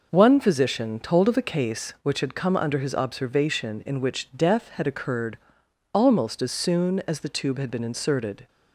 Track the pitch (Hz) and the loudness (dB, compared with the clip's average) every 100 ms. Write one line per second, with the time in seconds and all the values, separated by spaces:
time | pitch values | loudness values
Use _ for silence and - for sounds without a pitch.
0 | _ 170 226 277 226 139 127 - 113 110 | _ 6 8 8 4 2 0 0 -6 -6
1 | - 170 202 240 - 160 117 113 - - | 2 4 4 2 -2 -2 -2 -4 -10 -6
2 | 143 135 135 - 185 185 151 139 135 - | -4 -2 -4 -4 -2 0 0 -2 -2 -4
3 | 131 - 131 143 151 - 117 107 - 135 | -4 -4 -2 0 0 -2 -6 -8 -6 -2
4 | 127 - - 131 160 226 - - 147 - | -2 -4 -12 0 2 2 -2 -4 -4 -4
5 | - 120 113 110 _ _ _ _ _ 196 | -6 -4 -6 -10 _ _ _ _ _ 4
6 | 262 202 113 - 127 - - 175 180 190 | 4 4 0 -2 -4 -2 0 0 0 -2
7 | - 156 147 - 139 131 135 120 117 120 | -4 -6 -6 -4 -4 -2 -4 -4 -6 -4
8 | - 135 110 101 - _ _ | -2 0 -2 -8 -16 _ _